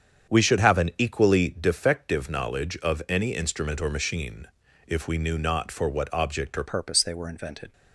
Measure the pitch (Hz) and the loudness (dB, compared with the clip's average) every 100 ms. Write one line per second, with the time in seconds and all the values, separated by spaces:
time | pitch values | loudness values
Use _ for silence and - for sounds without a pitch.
0 | _ _ _ 113 110 107 107 92 82 - | _ _ _ 4 6 6 6 6 2 0
1 | 120 - 104 95 87 82 87 85 131 147 | -2 6 6 8 4 0 -2 2 0 0
2 | - 78 67 73 60 67 76 - 82 76 | -2 -4 -2 -6 -4 -4 -6 -4 -4 -4
3 | - 90 117 - 82 - 76 76 76 73 | -2 -2 -2 -4 -4 -4 -6 -2 -4 -2
4 | - 85 65 53 - _ _ _ _ 82 | -4 -4 -8 -12 -18 _ _ _ _ -6
5 | - 82 80 80 78 80 - - 78 71 | -2 -2 -2 -2 0 -2 -4 -4 -2 -2
6 | 71 82 78 76 69 - 71 - - - | -4 -2 -2 -4 -6 -6 -4 -6 0 0
7 | - 85 82 82 78 73 - _ _ | 0 -4 -8 -10 -12 -12 -16 _ _